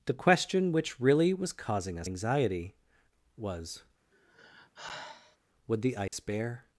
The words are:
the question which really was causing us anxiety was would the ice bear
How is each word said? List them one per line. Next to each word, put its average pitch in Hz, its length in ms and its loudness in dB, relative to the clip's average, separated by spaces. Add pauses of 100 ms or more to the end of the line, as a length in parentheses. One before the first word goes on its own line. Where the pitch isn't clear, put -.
the 135 80 -2
question 185 580 4
which 160 280 -2
really 147 320 6
was 185 220 -4
causing 95 460 -2
us 87 100 -6
anxiety 92 720 -2 (640)
was 87 460 -8 (1800)
would 113 140 0
the 123 160 0
ice 98 220 -4
bear 113 480 -4 (120)